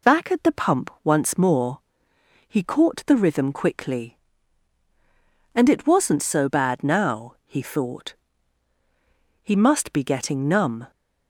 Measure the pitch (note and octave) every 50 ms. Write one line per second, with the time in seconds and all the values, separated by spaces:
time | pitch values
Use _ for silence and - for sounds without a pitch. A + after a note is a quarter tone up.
0 | _ B3 D4 E4 - - F#4 D#4+ - E4 - - - - D3 B2+ - - - _
1 | _ D#3 D3+ D3+ C3 - - - F#3 F#3 D#3+ B2+ B2 B2 C3 - _ _ _ _
2 | _ _ _ _ _ _ _ _ _ _ - A3 F3 - - C#4+ E4 D#4+ - -
3 | - - C#4+ A#3+ G3 E3 - - C3+ C#3 C#3 - - E3+ - - - D3 C3 A#2+
4 | A#2 A#2 _ _ _ _ _ _ _ _ _ _ _ _ _ _ _ _ _ _
5 | _ _ _ _ _ _ _ _ _ _ _ A#3 B3 C#4+ C#4 - - C#4+ E4+ G4
6 | - - - D3 - - - D#3 C#3 C3+ - D3 C3+ B2+ B2+ - - C#3 D#3+ G3+
7 | G#3 D3 A2+ G#2+ A#2 C3 _ _ _ _ - C#3 B2+ - - D3+ C3 B2 B2 -
8 | _ - - _ _ _ _ _ _ _ _ _ _ _ _ _ _ _ _ _
9 | _ _ _ _ _ _ _ _ _ - G#3 G3 G#3+ C4 D4+ - - - - D3+
10 | B2+ - C#3 C3 - - D3+ C3+ C3+ D3 F3+ G#3+ F#3+ C3 A2+ A2+ A#2+ - _ _
11 | _ _ _ _ _